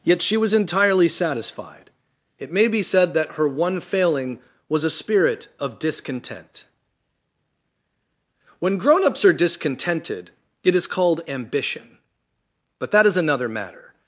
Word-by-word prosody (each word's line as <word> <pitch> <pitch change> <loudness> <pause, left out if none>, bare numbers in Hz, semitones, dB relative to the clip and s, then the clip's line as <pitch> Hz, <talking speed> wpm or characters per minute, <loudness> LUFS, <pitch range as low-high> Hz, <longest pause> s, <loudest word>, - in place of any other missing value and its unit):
Yet 175 0 +2
she 215 - +6
was 220 -1 +1
entirely 195 -3 +3
satisfied; 160 -10 -3 0.5
it - - -12
may 210 +5 +3
be 220 -2 -1
said 185 -2 +2
that 155 -1 -2
her 155 -1 0
one 170 +6 -3
failing 150 - -2 0.3
was 155 0 0
a 160 - 0
spirit 200 +2 0
of 135 -5 -7
discontent. 140 -5 -5 1.9
When 190 +3 -1
grown 300 - +3
ups - - +1
are 390 - +8
discontented, 165 - -2 0.3
it 185 - +3
is 180 - +3
called 175 -3 0
ambition; 135 0 -5 0.8
but - - -8
that 210 +1 +6
is 200 -3 +4
another 145 -8 0
matter. 110 - -11
175 Hz, 135 wpm, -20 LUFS, 145-195 Hz, 1.9 s, are